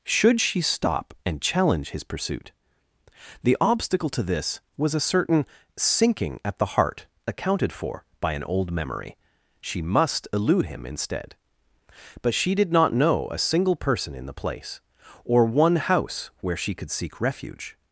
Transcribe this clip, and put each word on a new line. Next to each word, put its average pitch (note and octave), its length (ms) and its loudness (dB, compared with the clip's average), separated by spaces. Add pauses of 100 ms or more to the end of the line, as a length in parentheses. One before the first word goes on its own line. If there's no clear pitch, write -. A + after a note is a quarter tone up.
Should A#3 380 4
she - 200 0
stop - 540 -2 (120)
and D#2+ 160 -2
challenge B2+ 480 0
his - 140 -8
pursuit? - 480 -8 (880)
The B2 180 4
obstacle A3 500 2
to - 120 -2
this F2 380 -2 (160)
was D3 180 0
a C3+ 60 0
certain E3 440 2 (320)
sinking - 680 0
at G2+ 140 -4
the G2 160 0
heart - 320 0 (200)
accounted F3+ 460 -2
for - 320 -8 (140)
by E2 140 0
an C#2+ 120 -4
old F#2 280 0
memory. B1+ 460 -6 (420)
She - 220 -6
must A2+ 500 0
elude A#2 340 2
him B1 200 -10
instead. - 480 -8 (880)
But A#2+ 120 0
she F#3 200 0
did F#3 180 2
not E3 220 4
know B2 360 2
a - 100 -6
single F3+ 340 2
person A#2 400 -2
in B1+ 120 -10
the C2+ 80 -8
place, - 460 -8 (440)
or A#2+ 200 6
one D3+ 320 4
house - 540 -2 (100)
where F2 160 -2
she - 180 -4
could - 180 -8
seek - 280 -8
refuge. - 580 -6 (140)